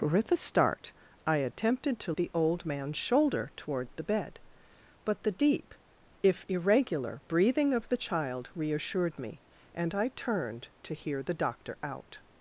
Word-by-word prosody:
With 185 - +2
a 350 - +6
start - - +2 0.3
I 160 -1 +4
attempted 230 - 0
to 170 - -4
the 175 +2 -1
old 165 +1 +2
man's 145 0 -3
shoulder 285 +3 +3
toward 130 -4 -4
the 160 - -6
bed. 215 0 -2 0.7
But 210 -1 -1
the 215 - +2
deep, 290 +9 +2 0.5
if 190 -1 +4
irregular, 180 - +2
breathing 245 - +4
of 235 -2 0
the 250 - +2
child 135 - -3
reassured 155 +1 -1
me, 115 -5 -9 0.3
and 170 +1 -2
I 210 +5 +1
turned 150 - -3
to 155 - -6
hear 145 -3 -4
the 175 - -2
doctor 170 - -3
out. - - -8
175 Hz, 155 wpm, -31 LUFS, 150-225 Hz, 0.7 s, a